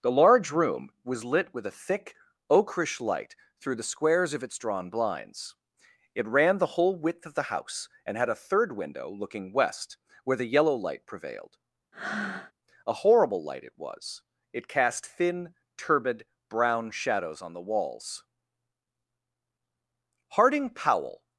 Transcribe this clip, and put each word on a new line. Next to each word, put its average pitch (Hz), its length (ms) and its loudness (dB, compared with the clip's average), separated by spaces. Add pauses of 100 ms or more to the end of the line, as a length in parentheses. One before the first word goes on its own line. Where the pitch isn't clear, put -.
The 123 100 2
large 175 380 8
room 131 400 0 (140)
was 120 200 -6
lit 147 300 -2
with 110 140 -8
a 95 100 -10
thick - 380 -6 (340)
ochreish 180 500 2
light 104 360 -4 (240)
through 131 160 -4
the 113 160 -8
squares 160 420 2
of 131 100 -6
its - 140 -12
drawn 95 320 -4
blinds. 87 680 -4 (600)
It 107 120 -2
ran 151 300 4
the 175 160 0
whole 185 220 2
width 165 320 -4
of 151 80 -18
the 143 140 -2
house - 380 -8 (180)
and 104 100 -4
had 120 140 0
a 107 140 -4
third 202 280 0
window 73 380 -8
looking 101 420 -10
west - 460 -2 (260)
where 131 140 0
the 123 100 -2
yellow 147 260 4
light 90 320 -4
prevailed. 58 520 -12 (1300)
A 113 80 -2
horrible 156 500 4
light 67 220 -10
it 60 140 -20
was. - 460 -14 (280)
It - 160 -10
cast 123 380 0
thin, 175 500 -4 (220)
turbid, 123 480 -2 (240)
brown 117 420 0
shadows 87 500 -4
on 85 120 -12
the 87 140 -10
walls. 85 580 -4 (2000)
Harding 269 400 4
Powell 71 540 -2 (140)